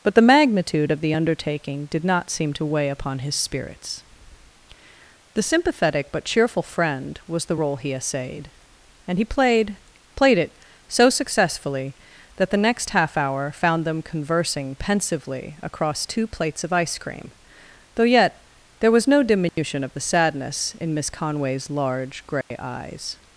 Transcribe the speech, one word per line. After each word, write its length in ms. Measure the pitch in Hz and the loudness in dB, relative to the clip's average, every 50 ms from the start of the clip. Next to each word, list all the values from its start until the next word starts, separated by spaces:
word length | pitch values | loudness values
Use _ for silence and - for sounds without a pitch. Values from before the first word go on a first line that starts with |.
| _ | _
But 120 | 208 - | 6 6
the 60 | 233 | 8
magnitude 680 | 226 240 269 294 302 262 214 190 170 - - 156 151 147 | 8 8 8 8 6 6 4 0 0 0 0 0 2 0
of 120 | 156 147 | 0 0
the 120 | 165 156 | 0 0
undertaking 720 | 151 160 165 165 160 - - 156 147 147 - - 139 143 147 | 0 2 2 0 0 -2 -4 -6 -6 -6 -6 -8 -8 -8 -6
did 180 | 147 - 160 156 | -4 -4 -2 0
not 260 | 190 185 160 - - | 0 0 0 -2 -4
seem 220 | - - 165 147 143 | -6 -4 -4 -4 -2
to 100 | - 156 | -4 -4
weigh 240 | 151 151 151 143 139 | -2 0 0 0 -2
upon 300 | 139 - - 143 135 135 | -4 -6 -6 -8 -6 -6
his 160 | 127 143 151 | -6 -6 -4
spirits. 680 | - - - - 131 - - - - - - - - - - - - - - - - - - _ _ _ _ - _ - - - - - - - _ _ _ _ | -4 -4 -4 -6 -8 -8 -10 -14 -14 -12 -12 -12 -12 -14 -20 -20 -20 -20 -20 -20 -20 -20 -20 _ _ _ _ -20 _ -20 -20 -20 -20 -20 -20 -20 _ _ _ _
The 80 | 214 | -4
sympathetic 640 | 208 - 320 330 339 359 - - 180 156 151 147 139 - | 0 2 0 2 2 0 0 2 0 0 2 0 -4 -4
but 140 | - 156 - | -8 -8 -6
cheerful 380 | - - 233 226 240 - 180 | 0 2 2 2 2 0 -4
friend 580 | 160 - - - 170 156 139 131 135 147 151 - - - | -6 -4 -4 -2 -2 -2 -2 -4 -8 -10 -12 -14 -10 -6
was 160 | 165 165 - | -6 -6 -2
the 120 | - 170 | -2 -2
role 220 | 156 156 143 139 | -2 0 -2 -4
he 160 | 127 - 143 | -4 -4 -6
essayed, 580 | 131 127 - - - 135 127 131 - - 143 - - - - _ - _ _ - _ _ _ | -6 -4 -6 -6 -6 -6 -6 -8 -10 -12 -14 -16 -20 -20 -20 _ -20 _ _ -20 _ _ _
and 120 | - 180 | -4 -2
he 60 | 175 226 | -2 -2
played 520 | - - 277 262 247 233 226 220 202 202 - - - _ _ _ _ _ | 0 2 2 4 4 4 2 2 0 -6 -14 -18 -20 _ _ _ _ _
played 240 | - 269 269 240 | 4 6 6 6
it 200 | 170 156 - - - - - - _ _ | 4 2 -2 -6 -20 -20 -20 -20 _ _
so 220 | - - - 240 262 | -4 4 6 6 6
successfully 840 | - - 277 - - - 190 156 - - - 147 139 135 135 135 - _ - - - - - - - | 4 2 -4 -2 2 2 2 2 0 -6 -6 -6 -4 -4 -6 -8 -10 _ -20 -20 -20 -20 -20 -20 -2
that 120 | - 190 - | -2 -2 0
the 80 | - | 2
next 320 | 202 208 226 247 - - - | 2 2 2 0 -2 -6 0
half 280 | - 190 160 151 - | 2 2 2 2 0
hour 340 | 156 143 139 135 135 139 143 | -2 -2 0 -2 -4 -4 -6
found 320 | - - - 170 165 165 156 | -4 0 2 2 2 2 0
them 180 | 165 160 160 | -2 -4 -4
conversing 760 | 156 - - 156 147 147 165 170 170 - - 151 139 135 135 | -6 -6 -6 -6 -2 0 0 0 0 0 -4 -6 -6 -8 -8
pensively 800 | - - - 202 202 - - 170 147 - - 135 127 - - 151 - | -6 -2 0 0 0 0 -2 -4 -6 -4 -8 -8 -8 -10 -12 -14 -12
across 440 | - 165 - - 165 151 147 - - | -12 -12 -6 -2 -2 -2 -2 -4 -8
two 220 | - - 226 220 | -4 -2 -4 -4
plates 360 | 220 - - 160 160 - - - | -4 -4 -4 -4 -4 -2 -6 -6
of 80 | 160 | 0
ice 260 | 185 175 170 160 - | 0 0 0 0 -4
cream, 340 | - - - - - - - - _ - - - - - - - - - _ _ | -8 -10 -10 -12 -12 -14 -16 -18 _ -20 -20 -20 -20 -20 -20 -20 -20 -20 _ _
though 80 | - 226 | 2 4
yet 380 | 233 247 240 202 165 - - _ _ _ _ _ _ _ _ | 6 6 6 6 4 0 -6 _ _ _ _ _ _ _ _
there 120 | 226 226 | 2 4
was 160 | 226 233 220 | 4 6 6
no 160 | 269 285 294 277 | 6 4 4 6
diminution 600 | 220 214 196 180 170 - 165 151 - - 143 135 | 4 2 2 2 0 0 -2 -4 -4 -4 -6 -6
of 100 | 131 - | -6 -8
the 60 | 147 | -8
sadness 760 | - - - 175 165 160 147 139 131 123 143 - - - - - | -4 0 2 4 4 2 0 -2 -8 -6 -6 -6 -6 -6 -6 -6
in 140 | 170 165 156 | -4 -4 -2
Miss 160 | 151 147 - | -4 -4 -6
Conway's 600 | - - 170 151 147 147 139 131 131 135 - - | -6 -6 -4 -4 -2 -2 -2 -2 -2 -4 -6 -6
large 540 | 143 147 139 131 127 131 131 131 139 - - | -4 -2 -2 -2 -2 -4 -6 -8 -10 -16 -10
gray 280 | - 156 139 - _ 120 - | -6 -6 -6 -4 _ -10 -10
eyes. 580 | - 127 123 127 - - - - - - - - _ _ _ | -10 -10 -10 -10 -12 -12 -14 -12 -12 -12 -12 -14 _ _ _